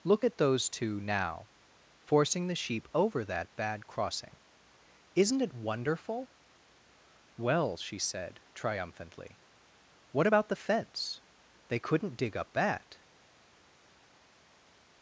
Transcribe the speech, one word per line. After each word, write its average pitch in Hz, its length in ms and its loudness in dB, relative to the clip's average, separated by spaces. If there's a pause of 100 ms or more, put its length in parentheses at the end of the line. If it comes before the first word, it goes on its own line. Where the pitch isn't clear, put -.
Look 208 220 4
at 240 140 0
those 135 320 4
two 107 320 -2
now, 98 480 -2 (560)
forcing 147 420 2
the 180 80 -2
sheep 113 400 -4
over 160 300 2
that 90 320 -4
bad 107 280 -4
crossing. - 520 -4 (800)
Isn't 220 240 4
it 208 120 -2
wonderful?" 127 800 -4 (1040)
"Well," 120 400 2
she - 220 -8
said, - 400 -6 (160)
triumphantly, 90 880 -6 (720)
"what 160 160 4
about 214 220 4
the 196 60 0
fence? - 680 -4 (480)
They 120 100 -2
couldn't 156 360 0
dig 113 220 -2
up 87 160 -6
that." - 460 -2 (2000)